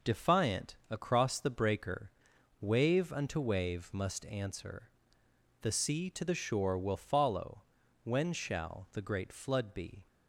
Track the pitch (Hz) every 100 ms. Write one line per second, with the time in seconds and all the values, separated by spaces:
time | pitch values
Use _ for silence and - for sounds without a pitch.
0 | - 110 - 185 143 95 - - _ 110
1 | - 123 131 - 143 123 110 104 - -
2 | - _ _ _ _ _ 101 113 151 180
3 | 170 139 143 156 123 98 90 87 - 98
4 | 98 - - 101 98 - 98 104 - _
5 | _ _ _ _ _ _ 113 - - 151
6 | 185 - 175 170 - 107 95 92 95 95
7 | - 143 143 92 82 - _ _ _ _
8 | 113 127 170 165 - 90 82 82 95 -
9 | 101 101 98 - - 131 107 98 85 95
10 | - _